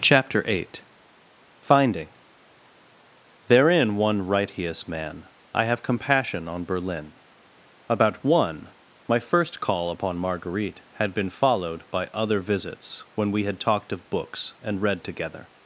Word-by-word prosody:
CHAPTER -, -, +6 dB
eight -, -, -2 dB, 0.8 s
FINDING 125 Hz, -, +4 dB, 1.4 s
THEREIN 130 Hz, -4 st, +7 dB
ONE 105 Hz, -1 st, +2 dB
RIGHTEOUS 95 Hz, -3 st, -1 dB
MAN 80 Hz, -3 st, -8 dB, 0.3 s
I 115 Hz, -, +3 dB
HAVE 120 Hz, +1 st, 0 dB
COMPASSION 130 Hz, -8 st, +1 dB
ON 85 Hz, +1 st, -6 dB
BERLIN 90 Hz, -5 st, -5 dB, 0.7 s
about -, -, +2 dB
one~ -, -, +2 dB, 0.4 s
My 115 Hz, +1 st, +3 dB
first 170 Hz, +9 st, +1 dB
call 85 Hz, -3 st, -1 dB
upon 90 Hz, +1 st, -4 dB
Marguerite 90 Hz, +2 st, -4 dB
had 105 Hz, -3 st, -1 dB
been 95 Hz, 0 st, -1 dB
followed 90 Hz, -10 st, 0 dB
by 90 Hz, -, -2 dB
other 110 Hz, -1 st, +1 dB
visits 100 Hz, 0 st, -4 dB
when 105 Hz, -1 st, 0 dB
we 105 Hz, +1 st, 0 dB
had 100 Hz, -2 st, -4 dB
talked 105 Hz, -2 st, 0 dB
of -, -, -8 dB
books -, -, -4 dB
and 100 Hz, -3 st, -4 dB
read 100 Hz, -5 st, 0 dB
together. -, -, -8 dB
100 Hz, 130 wpm, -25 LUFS, 90-115 Hz, 1.4 s, THEREIN